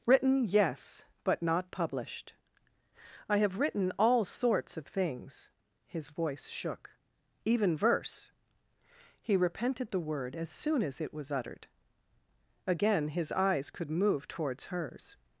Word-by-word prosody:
"Written 265 0 +6
yes, 195 - +1 0.2
but - - +1
not 170 +2 +1
published. - - -4 1.0
I 205 - +5
have 205 -2 +2
written 205 -11 +1
all 230 +1 +6
sorts 235 +4 +1
of 160 -4 -8
things." 175 -10 -4 0.3
His 160 -3 -7
voice 145 -2 -3
shook. - - -6 0.6
"Even 210 -7 +3
verse." 225 +8 +1 0.9
He 205 -4 +3
repented 235 +8 0
the 190 - +1
word 145 -6 -4
as 165 -1 -4
soon 300 - 0
as 140 -10 -3
it 155 - -4
was 150 -1 -8
uttered. 135 -4 -4 1.0
Again 180 -3 +2
his 165 0 -3
eyes 190 -7 +2
could 165 -3 -7
move 170 -4 +2
towards 140 -5 -4
hers. 175 -5 -6
180 Hz, 130 wpm, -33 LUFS, 155-210 Hz, 1.0 s, Written